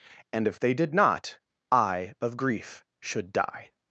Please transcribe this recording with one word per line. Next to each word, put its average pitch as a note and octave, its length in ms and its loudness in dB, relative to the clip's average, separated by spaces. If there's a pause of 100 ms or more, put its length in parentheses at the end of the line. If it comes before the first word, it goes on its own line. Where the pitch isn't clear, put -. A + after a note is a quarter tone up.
(320)
And A2 140 0
if - 120 -2
they B2+ 140 2
did D3 200 0
not, D#3+ 440 2 (340)
I F#2+ 500 2
of A#2+ 160 -4
grief B2+ 460 -4 (160)
should F#2+ 320 -8
die. - 400 -4 (180)